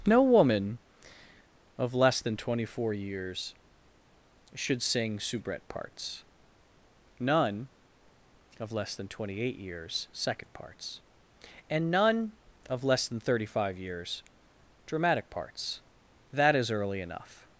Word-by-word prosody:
No 230 +5 +9
woman 120 - +6 1.0
of 125 -1 -1
less 130 0 +6
than 115 -2 -2
twenty 120 +1 -2
four 110 0 -3
years 95 -2 -5 1.0
should 130 -3 -1
sing 115 -3 +2
soubrette - - -3
parts, - - -7 1.0
none 125 -4 +2 0.9
of 110 0 -8
less 105 -2 -3
than 95 - -6
twenty 105 0 -7
eight 125 +1 -2
years 85 -4 -5
second - - -3
parts, - - -11 0.7
and 155 +2 +1
none 220 +4 +4 0.4
of 130 0 -3
less 130 -1 +4
than 115 - -6
thirty 115 -1 +1
five 105 -3 -2
years 90 -2 -6 0.6
dramatic 160 +1 +1
parts; - - -5 0.5
that 145 +1 +6
is 120 -3 +2
early 100 -3 -2
enough. 90 -2 -12
115 Hz, 120 wpm, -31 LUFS, 100-135 Hz, 1.0 s, No